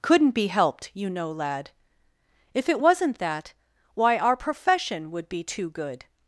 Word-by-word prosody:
Couldn't 325 -4 +6
be 220 -4 +1
helped, 195 +1 +1
you 200 -1 -5
know, 170 -3 -5
lad! 145 -3 -5 0.8
If 260 0 -1
it 335 - +2
wasn't 345 -5 +4
that, 155 -3 -5 0.4
why, 230 +1 +4
our 245 +3 +3
profession 295 - 0
would 170 -1 -8
be 175 -2 -6
too 180 -1 -6
good." 140 -5 -9
195 Hz, 160 wpm, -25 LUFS, 160-265 Hz, 0.8 s, Couldn't